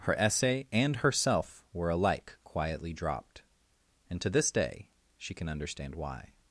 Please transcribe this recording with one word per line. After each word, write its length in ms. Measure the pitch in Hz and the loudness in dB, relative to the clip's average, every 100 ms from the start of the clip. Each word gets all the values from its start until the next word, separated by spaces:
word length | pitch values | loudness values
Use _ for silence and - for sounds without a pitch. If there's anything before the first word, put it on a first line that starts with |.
Her 140 | - - | 0 2
essay 500 | 104 - 127 131 135 | 2 4 2 0 0
and 260 | 107 143 123 | 2 2 2
herself 640 | 143 - 139 95 - - _ | 2 2 2 2 0 -12 _
were 160 | 87 85 | -2 0
alike 480 | 85 98 76 - - | 4 4 2 -4 -20
quietly 480 | - 82 78 78 85 | -6 -2 -2 -2 -6
dropped; 520 | 80 80 69 - - _ _ _ _ _ _ _ | -4 -4 -4 -8 -20 _ _ _ _ _ _ _
and 100 | 87 | -2
to 80 | 101 | 2
this 220 | 127 - | 2 2
day 380 | 110 69 - - _ _ | 0 0 -4 -18 _ _
she 180 | _ - | _ -12
can 120 | - 82 | -6 -4
understand 460 | 76 73 - 71 | -4 -6 -6 -8
why. 400 | 80 73 62 - _ _ | -6 -8 -8 -14 _ _